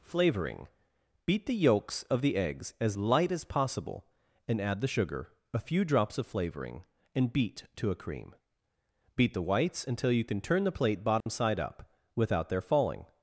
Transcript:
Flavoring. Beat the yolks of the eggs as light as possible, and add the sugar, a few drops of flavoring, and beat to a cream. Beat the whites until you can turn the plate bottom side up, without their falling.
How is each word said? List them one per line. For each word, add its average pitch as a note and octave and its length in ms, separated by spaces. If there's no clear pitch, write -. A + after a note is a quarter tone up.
Flavoring. G2 640
Beat G#3 200
the B3+ 100
yolks B2+ 480
of B2 180
the C#3+ 140
eggs D#2+ 460
as G#2+ 160
light B2 360
as E3+ 140
possible, - 600
and A2+ 120
add G2+ 220
the C3+ 60
sugar, D#2 480
a A#2+ 60
few F3 240
drops C3+ 340
of B2+ 100
flavoring, D2+ 580
and B2+ 180
beat B2+ 320
to G#2+ 160
a F2 40
cream. A#1 400
Beat B2 160
the F#2+ 80
whites G#2 460
until B2 260
you A#2 120
can G#2 160
turn F#3 240
the F#3+ 80
plate G#2+ 320
bottom A2 260
side A2 300
up, - 300
without G#2 340
their F#2 120
falling. F#2 460